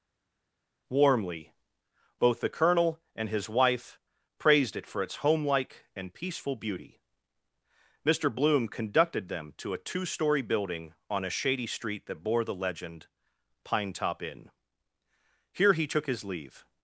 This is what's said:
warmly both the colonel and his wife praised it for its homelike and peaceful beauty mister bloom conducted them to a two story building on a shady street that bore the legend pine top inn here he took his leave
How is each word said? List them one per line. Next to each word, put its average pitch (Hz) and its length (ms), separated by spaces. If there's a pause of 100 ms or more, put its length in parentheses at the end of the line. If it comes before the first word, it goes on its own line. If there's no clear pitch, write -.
(880)
warmly 117 640 (680)
both - 220
the 117 80
colonel 170 520 (140)
and 110 140
his 104 200
wife 127 500 (400)
praised 147 360
it 95 120
for 101 160
its 90 140
homelike 143 680 (100)
and 92 200
peaceful 92 420
beauty 101 460 (1040)
mister 156 240
bloom 131 400
conducted 113 580
them 78 300
to 101 160
a 90 60
two - 260
story 151 380
building 90 500 (160)
on 95 160
a 92 60
shady 131 360
street 104 380
that 82 180
bore 113 220
the 104 100
legend 90 520 (560)
pine 101 300
top 90 280
inn 71 300 (1000)
here 196 200
he 156 140
took 147 180
his 123 180
leave 82 420 (180)